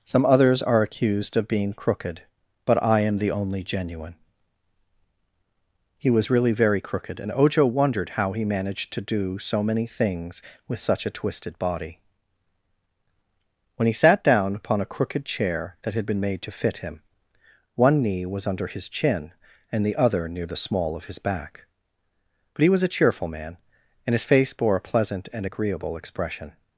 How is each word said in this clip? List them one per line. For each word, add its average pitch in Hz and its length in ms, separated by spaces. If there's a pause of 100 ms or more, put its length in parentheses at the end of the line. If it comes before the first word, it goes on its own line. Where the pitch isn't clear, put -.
Some 135 200
others 131 360
are 113 200
accused 104 560
of 104 100
being 101 260
crooked, - 500 (420)
but 120 180
I 110 180
am 104 160
the 98 140
only 95 320
genuine." 85 520 (1800)
He 139 120
was 113 220
really 123 200
very 107 300
crooked - 380
and 104 120
Ojo 147 340
wondered 123 460
how 98 200
he 110 120
managed 98 500
to 117 80
do 98 360
so 104 240
many 110 240
things 87 560 (260)
with 123 120
such - 260
a 101 60
twisted - 480
body. 82 400 (1800)
When 113 100
he 113 80
sat 156 300
down 101 320
upon 104 260
a 95 40
crooked - 400
chair 85 580
that 107 100
had 107 140
been 104 120
made 98 220
to - 100
fit - 260
him, 78 260 (720)
one 139 260
knee 95 240
was 98 220
under 95 180
his - 240
chin 85 420 (400)
and 104 140
the 104 100
other 101 320
near 85 200
the 87 80
small 85 400
of 87 100
his - 140
back; 87 460 (920)
but 143 80
he 165 60
was 190 120
a 180 140
cheerful 117 320
man 80 300 (500)
and 120 80
his 113 100
face 135 280
bore 110 220
a 92 120
pleasant 101 440
and 107 140
agreeable 95 540
expression. - 580 (220)